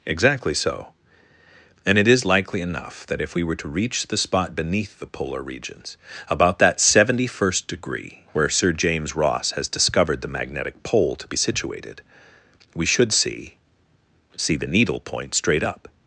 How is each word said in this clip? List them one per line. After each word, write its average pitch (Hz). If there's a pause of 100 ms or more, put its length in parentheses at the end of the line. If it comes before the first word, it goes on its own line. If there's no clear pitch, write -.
"Exactly 87
so; 53 (960)
and 98
it 104
is 123
likely 95
enough 85
that 78
if 78
we 87
were 82
to -
reach 98
the 107
spot 92
beneath 98
the 73
polar 67
regions, - (320)
about 87
that 92
seventy 120
first -
degree 65
where 76
Sir 92
James 80
Ross 73
has 69
discovered 76
the -
magnetic 65
pole 80
to -
be -
situated, - (720)
we 82
should 113
see 58 (800)
see -
the 65
needle 76
point 65
straight 78
up. - (180)